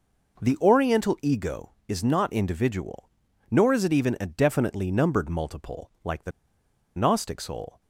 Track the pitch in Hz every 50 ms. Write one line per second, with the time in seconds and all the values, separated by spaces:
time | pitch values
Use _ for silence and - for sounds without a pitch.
0 | _ _ _ _ _ _ _ _ - 120 135 - - 190 233 269 269 254 226 220
1 | 214 208 - - - 143 143 104 90 82 67 52 50 - _ _ _ - 104 85
2 | 104 123 151 180 202 - - 110 101 87 87 80 117 131 104 95 71 50 50 -
3 | _ _ _ _ _ _ _ _ _ _ 110 156 208 254 269 240 190 175 156 143
4 | 127 127 120 - 98 85 80 - 139 147 - 147 123 101 - 101 98 92 92 110
5 | 147 180 139 104 78 73 85 82 80 76 - 73 - - - - - _ _ _
6 | _ 85 82 78 _ 90 - _ _ _ _ _ _ _ _ _ _ _ _ 87
7 | 107 151 233 113 - - 76 - - - 73 57 - - _ _ _